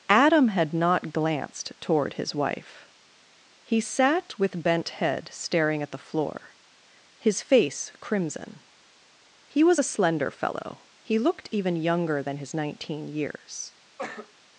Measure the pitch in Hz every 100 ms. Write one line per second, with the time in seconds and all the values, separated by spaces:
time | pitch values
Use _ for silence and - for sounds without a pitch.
0 | - 208 294 320 247 190 156 165 170 180
1 | 160 156 156 151 - - - - - 156
2 | - - - 147 139 - - - - _
3 | _ _ _ _ _ _ - 226 - -
4 | 262 330 - - 196 175 170 170 - -
5 | 165 135 160 - - 170 156 151 147 151
6 | - 160 147 - - _ _ _ _ _
7 | _ _ 220 196 - 262 143 - - -
8 | - 208 165 - - - _ _ _ _
9 | _ _ _ _ _ 285 330 330 262 -
10 | 175 160 139 - - - - - - _
11 | - 220 262 359 - 214 185 170 160 175
12 | 165 147 139 143 139 160 151 - - 151
13 | 147 151 143 - - - - _ _ -
14 | - - 214 _ _